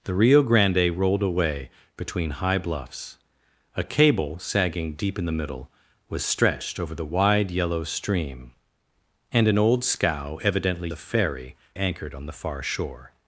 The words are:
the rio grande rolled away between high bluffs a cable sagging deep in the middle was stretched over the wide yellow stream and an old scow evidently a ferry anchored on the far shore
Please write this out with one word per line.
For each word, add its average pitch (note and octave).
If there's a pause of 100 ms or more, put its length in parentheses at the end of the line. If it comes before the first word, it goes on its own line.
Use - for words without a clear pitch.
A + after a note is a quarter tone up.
the F#2
rio B2+
grande F#2+
rolled F#2+
away E2+ (260)
between F2
high F#2
bluffs E2 (580)
a F#2+
cable F2+
sagging F2
deep G2
in F2
the E2+
middle C#2+ (380)
was -
stretched -
over D#2+
the D#2+
wide G2
yellow E2+
stream C#2 (760)
and A2+
an G#2
old A#2
scow D2+
evidently F2+
a E2
ferry C#2 (180)
anchored F#2
on C#2+
the D2
far C#2+
shore C2 (140)